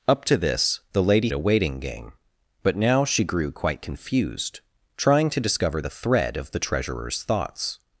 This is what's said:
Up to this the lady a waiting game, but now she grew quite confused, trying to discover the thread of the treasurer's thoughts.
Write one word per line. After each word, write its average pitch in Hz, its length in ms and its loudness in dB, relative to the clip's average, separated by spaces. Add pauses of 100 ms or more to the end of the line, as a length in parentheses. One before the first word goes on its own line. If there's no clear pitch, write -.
Up - 180 2
to 139 120 4
this 80 440 0 (120)
the 98 100 2
lady 110 300 4
a 69 60 -2
waiting 82 420 2
game, 57 320 -10 (500)
but 92 140 2
now 127 280 4
she 113 200 0
grew 80 260 -2
quite 76 320 -4
confused, - 760 -4 (360)
trying 151 340 4
to - 100 -2
discover 80 420 -2
the 76 100 -6
thread 107 460 0
of 69 140 -8
the - 80 -4
treasurer's 60 640 -4
thoughts. - 560 -4 (220)